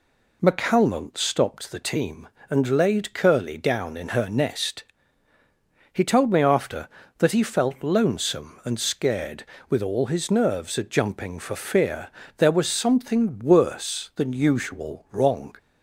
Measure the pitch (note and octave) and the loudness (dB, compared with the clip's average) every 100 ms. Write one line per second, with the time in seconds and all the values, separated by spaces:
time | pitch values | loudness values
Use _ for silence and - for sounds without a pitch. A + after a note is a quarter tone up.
0 | _ _ _ _ F3+ F3+ - A#3 F3 E2+ | _ _ _ _ 2 2 0 2 2 0
1 | F#2 - - - A2 - - - - D#3+ | -8 -6 -4 0 -2 -2 -14 -10 -6 -4
2 | G2 - - _ - C#3 B2+ C3+ F#3 G#3 | -6 -8 -20 _ -2 -2 0 2 2 0
3 | G3+ - F#3 C#3+ D#2+ D#2+ C#3+ A#2 E2+ D#2+ | -4 2 4 4 0 -4 -2 -2 -4 -8
4 | F2 A#2+ G2 A2+ D3 - - - _ _ | -4 -2 -2 -2 -2 -4 -8 -8 _ _
5 | _ _ _ _ _ _ _ _ _ - | _ _ _ _ _ _ _ _ _ -2
6 | F3+ B3 C4 F3 C#3+ C#3 - E2 - - | 2 4 4 4 6 4 0 -12 -12 -20
7 | - _ E3 A3+ A3 - C3 - C#3+ G3+ | -20 _ 2 2 0 0 0 -2 -2 2
8 | G#3 F#2+ - D#2+ D2+ - B2 A#2 - - | 2 0 -4 -6 -12 -12 -8 -4 -4 -2
9 | C#3 G#2 D2 D2+ - - - B2+ G2 G#2 | -2 -2 -6 -10 -18 -20 -4 -2 0 -2
10 | B2 E3+ - G#3 G#3+ F#2 D#2+ - G#2+ - | -2 -4 0 0 0 -2 -6 -6 -2 0
11 | G#2 F#2+ G2+ F2 - G#2 - G3 A#2+ D#2+ | 0 -4 -10 -10 -10 -10 0 2 2 -4
12 | F2 - - - D#3 E3 D#3+ - A#3 B3+ | -12 -20 -20 2 4 4 -2 -2 2 0
13 | - A3+ A3 G#2+ B2 E3+ F2+ - - - | 2 0 0 -2 6 6 6 -4 -8 -10
14 | - - C3 B2+ D3 C3 - F2+ D#2 F2 | -10 -4 -4 2 2 2 -2 -8 -10 -10
15 | _ G#2 C3+ F#2 C#2+ - _ _ | _ 2 2 2 -10 -20 _ _